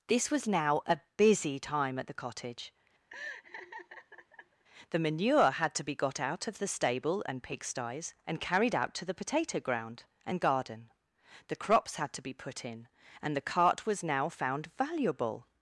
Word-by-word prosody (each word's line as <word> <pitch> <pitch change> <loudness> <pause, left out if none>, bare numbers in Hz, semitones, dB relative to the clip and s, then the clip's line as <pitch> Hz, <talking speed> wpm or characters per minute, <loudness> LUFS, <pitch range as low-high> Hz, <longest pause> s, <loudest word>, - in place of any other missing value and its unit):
This 240 +6 +3
was 290 -6 +1
now 155 -7 +3
a 170 - +3 0.2
busy 195 -10 +5
time 140 -2 -1
at 130 - -5
the 145 - -10
cottage. 120 -1 -9 2.2
The 175 - +1
manure 165 - +5
had 160 0 0
to - - 0
be 145 0 -4
got 140 +1 -1
out 175 +7 -2
of 225 - -6
the 200 - -3
stable 150 +5 0
and 130 -2 -6
pigsties, 130 +6 -6
and 160 0 -4
carried 220 +8 +3
out - - +1
to 185 - -5
the 190 - -3
potato 300 - -1
ground 115 -2 -4 0.2
and 180 -1 -3
garden; 115 -5 0 0.6
the - - -6
crops - - +4
had - - -4
to - - -7
be 130 - -8
put 135 0 -10
in, 115 -1 -11 0.3
and 150 -1 -2
the 140 - -2
cart 175 +3 +4
was 210 -4 0
now 150 -2 +1
found 145 0 -3
valuable. 270 - -2
155 Hz, 170 wpm, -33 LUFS, 130-190 Hz, 2.2 s, busy